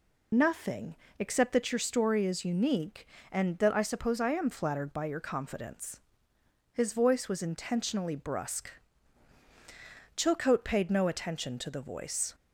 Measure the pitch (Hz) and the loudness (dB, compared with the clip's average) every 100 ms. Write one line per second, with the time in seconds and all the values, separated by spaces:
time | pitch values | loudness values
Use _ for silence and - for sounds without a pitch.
0 | _ _ _ 226 311 320 - 135 139 - | _ _ _ 4 4 4 -4 -6 -8 -14
1 | - _ - - 247 247 - 240 - 247 | -20 _ -2 2 4 4 2 -4 0 2
2 | 220 214 190 180 180 175 269 220 156 - | 2 2 2 0 -2 2 2 2 -2 -10
3 | - - - 190 185 175 208 208 214 233 | -20 -20 -6 0 0 4 4 4 -2 -2
4 | 233 233 233 320 285 - 156 143 143 151 | -2 0 0 0 -2 0 -2 -2 -4 -4
5 | 156 147 - 143 139 - 113 - - - | -4 -6 -6 -8 -6 -10 -12 -12 -14 -14
6 | _ _ _ _ _ _ _ - 226 233 | _ _ _ _ _ _ _ -2 -2 4
7 | 240 254 - 185 170 165 - 240 - 208 | 4 4 0 -4 -4 -6 -2 -2 -2 -4
8 | 175 143 151 117 - - - - _ _ | -4 -6 -4 -4 -4 -8 -10 -20 _ _
9 | _ _ _ - _ - - - - - | _ _ _ -20 _ -20 -20 -20 -20 -20
10 | - - 320 330 269 240 - 220 185 196 | -14 0 2 4 4 4 4 0 2 2
11 | 180 - - 160 139 123 - 143 151 95 | 2 0 -6 -6 -6 -6 -8 -8 -8 -10
12 | - - - - _ | -6 -6 -6 -8 _